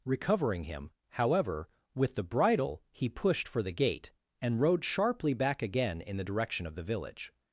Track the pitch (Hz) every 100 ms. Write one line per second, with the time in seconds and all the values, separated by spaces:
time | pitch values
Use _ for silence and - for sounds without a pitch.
0 | 131 131 - 202 131 90 78 73 73 _
1 | _ - 120 180 123 78 80 _ _ 131
2 | 131 - 87 120 196 208 71 73 _ -
3 | 120 - 196 160 - 123 95 87 135 80
4 | - _ _ _ 123 117 147 175 - -
5 | 220 240 151 120 135 139 110 120 120 82
6 | - 98 92 101 113 - 85 80 87 110
7 | 71 - - _ _